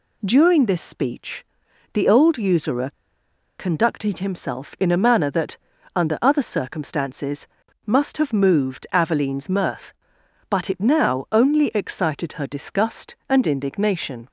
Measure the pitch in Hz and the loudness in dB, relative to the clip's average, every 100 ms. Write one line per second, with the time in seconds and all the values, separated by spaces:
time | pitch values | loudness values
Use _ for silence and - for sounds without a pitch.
0 | _ _ 190 247 339 339 214 180 - - | _ _ 2 4 6 4 2 0 -4 -6
1 | 131 - - - _ _ _ _ _ 214 | -6 -6 -12 -14 _ _ _ _ _ 0
2 | 185 233 320 302 196 170 - 123 131 _ | 4 6 4 2 0 0 0 -4 -4 _
3 | _ _ _ _ _ - 180 160 226 - | _ _ _ _ _ -8 -4 0 0 0
4 | 208 185 196 185 - 123 143 - 180 175 | -4 -4 -6 -4 -6 -8 -10 -2 0 4
5 | 226 226 143 165 - - _ _ - 185 | 4 2 2 -2 -4 -10 _ _ -6 -2
6 | 160 156 - 294 - 165 127 156 143 156 | -2 2 2 0 -2 -4 -4 -8 -6 -4
7 | 139 - 143 143 - _ _ _ - 247 | -4 -4 -6 -6 -10 _ _ _ 0 0
8 | 285 - 302 208 190 160 131 127 - 185 | 0 -4 -2 2 4 4 0 -6 -4 -2
9 | 160 151 139 139 - 190 160 110 - _ | 0 0 0 -4 -2 -2 -2 -4 -16 _
10 | _ _ _ _ _ 190 - - 214 311 | _ _ _ _ _ -4 -2 0 2 2
11 | 202 127 - 220 269 302 285 214 - - | 2 0 0 2 4 4 2 0 -6 -2
12 | 165 143 156 - 139 143 - - 131 - | -2 -2 -8 -6 -6 -6 -4 -2 -2 -2
13 | - - _ 262 185 139 135 - 208 180 | -12 -14 _ 2 2 0 -4 -2 -2 0
14 | - 123 120 | -6 -10 -12